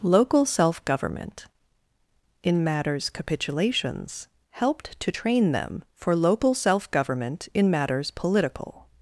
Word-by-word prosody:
Local 245 - +5
self 165 -11 +2
government 135 -2 -4 1.0
in 175 -1 +2
matters 150 -3 -1
capitulations 170 - -3 0.2
helped 275 +5 -3
to - - -3
train 230 -5 +2
them 175 +7 -4
for 175 - 0
local 200 +10 +3
self 200 -6 +1
government 130 +1 -2
in 200 -3 +3
matters 140 -2 -1
political. 180 - -2
175 Hz, 115 wpm, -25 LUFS, 150-215 Hz, 1.0 s, Local